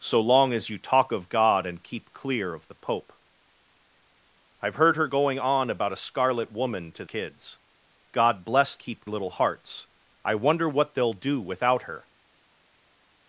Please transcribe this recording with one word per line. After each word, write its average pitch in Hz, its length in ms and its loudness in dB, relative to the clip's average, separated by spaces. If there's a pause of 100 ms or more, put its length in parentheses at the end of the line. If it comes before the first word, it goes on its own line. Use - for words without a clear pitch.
So - 160 2
long 127 320 4
as 117 160 -2
you 104 120 -8
talk 131 320 2
of 98 180 -4
God 107 380 4
and 87 160 -8
keep - 280 -12
clear 107 440 -4
of 80 120 -18
the - 60 -20
Pope. - 400 -6 (1500)
I've 104 180 -6
heard 160 200 4
her 156 100 0
going 139 320 0
on 131 320 0
about 101 220 -2
a 92 60 -8
Scarlet 123 520 -2
Woman 104 440 -6
to 98 100 -14
kids. 90 540 -10 (540)
(God 117 340 2
bless 131 340 2
keep - 280 -12
little 104 240 -6
hearts! - 560 -4 (380)
I 107 100 0
wonder 156 340 2
what 143 260 0
they'll 120 180 2
do 135 280 -4
without 120 420 0
her!) - 260 -14 (1200)